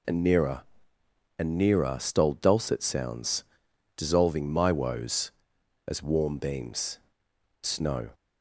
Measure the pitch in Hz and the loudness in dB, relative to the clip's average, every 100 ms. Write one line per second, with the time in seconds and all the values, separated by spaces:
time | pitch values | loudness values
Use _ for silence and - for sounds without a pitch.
0 | - 87 87 90 69 67 - - - _ | -4 0 4 4 4 -4 -12 -20 -20 _
1 | _ _ _ - 80 82 98 98 67 65 | _ _ _ -6 -4 2 2 4 2 -2
2 | - - 76 71 95 110 - - - 69 | -2 2 2 4 4 4 2 -4 -2 -4
3 | 62 58 58 - - _ _ _ _ - | -4 -6 -4 -6 -8 _ _ _ _ -10
4 | 73 85 87 76 73 80 90 78 64 60 | 2 4 4 2 -2 2 2 2 -2 -4
5 | 58 - - _ _ _ _ _ - - | -6 -6 -6 _ _ _ _ _ -10 -8
6 | 73 78 76 71 69 69 58 - - - | -2 0 0 -2 -6 -6 -8 -8 -8 -10
7 | _ _ _ _ _ _ - - 76 65 | _ _ _ _ _ _ -10 -4 -2 -2
8 | 57 - _ _ | -6 -14 _ _